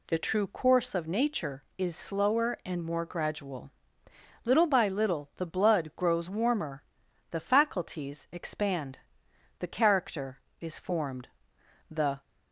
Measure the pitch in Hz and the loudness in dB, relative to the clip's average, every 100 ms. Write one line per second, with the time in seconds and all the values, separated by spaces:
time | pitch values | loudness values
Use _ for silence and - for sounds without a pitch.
0 | - 160 - 214 196 - 254 254 - 185 | -2 -2 0 0 0 0 4 4 2 -4
1 | 160 190 294 - 156 139 _ - 185 165 | -2 0 0 -2 -6 -8 _ -4 -4 -4
2 | - 196 202 226 233 - - 175 165 165 | -6 0 2 2 -2 -4 -4 -4 -2 -2
3 | 165 170 156 151 139 131 139 _ _ _ | -2 -2 -2 -2 -8 -10 -12 _ _ _
4 | - - - - 226 269 339 269 208 190 | -20 -20 -20 -8 2 4 6 4 2 2
5 | 214 156 143 - 175 180 208 208 156 - | 0 0 -4 -8 -4 2 4 4 0 -2
6 | 180 170 170 208 233 226 151 135 _ _ | 2 2 -2 -2 0 0 -4 -8 _ _
7 | _ _ _ 165 - 269 294 196 160 - | _ _ _ -8 4 4 4 -2 -4 -6
8 | 139 143 - - - - 202 180 135 131 | -8 -10 -12 -10 -8 -2 0 0 -4 -10
9 | _ _ _ _ _ _ 175 - 214 196 | _ _ _ _ _ _ -8 2 4 4
10 | - 160 135 131 _ _ 165 - - 170 | 0 -8 -8 -10 _ _ -8 -8 -4 -2
11 | 143 127 - _ _ _ _ _ _ 160 | -2 -6 -12 _ _ _ _ _ _ 0
12 | 147 135 _ _ _ | 0 -2 _ _ _